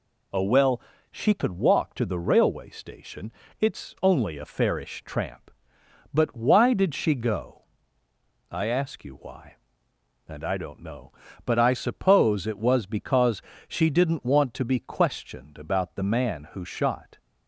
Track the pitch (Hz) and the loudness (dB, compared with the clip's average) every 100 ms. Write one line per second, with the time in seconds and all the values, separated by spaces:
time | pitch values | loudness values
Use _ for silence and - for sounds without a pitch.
0 | _ _ _ 95 98 127 135 123 - _ | _ _ _ -2 2 4 4 0 -8 _
1 | _ - - 208 117 90 135 190 - - | _ -2 0 0 -2 0 2 2 0 -4
2 | 107 87 87 202 196 73 64 - - 65 | -2 -2 2 2 2 -2 -14 -16 -16 -16
3 | - - 104 _ - _ 220 - - - | -14 -12 -12 _ -20 _ -2 -2 -18 0
4 | 190 165 95 76 73 - 113 80 69 - | 2 2 0 -4 -10 0 0 0 -6 -14
5 | - 117 80 58 - _ _ _ _ - | -6 -4 -4 -10 -20 _ _ _ _ -20
6 | - 139 156 - 117 190 247 208 190 - | -4 -2 -2 0 4 6 6 2 0 0
7 | 165 135 117 92 65 - _ _ _ _ | -2 0 0 -2 -6 -20 _ _ _ _
8 | _ _ _ _ _ 87 107 123 139 - | _ _ _ _ _ -6 -2 -2 -4 -10
9 | - 65 - - 73 - _ _ _ _ | -16 -14 -16 -16 -20 -20 _ _ _ _
10 | _ _ - 73 78 98 80 - 82 73 | _ _ -14 -8 -4 -4 -6 -10 -14 -14
11 | 64 _ - - - 117 120 127 - - | -16 _ -20 -10 -2 2 4 2 -4 -2
12 | - 196 120 104 95 101 113 131 98 107 | 4 4 4 0 -4 -2 2 0 0 -6
13 | - 131 123 107 - - - - 160 147 | 0 2 2 0 -10 -20 -14 0 2 4
14 | 175 165 120 143 135 - 120 131 - - | 2 0 2 2 2 -2 0 -2 -2 0
15 | 165 - - - 73 73 80 95 90 - | 0 0 -12 -16 -14 -16 -2 -2 -2 -2
16 | 98 117 123 78 76 95 90 - 139 - | 0 0 0 -4 -8 -10 -10 -2 -2 -2
17 | - - _ _ | -14 -20 _ _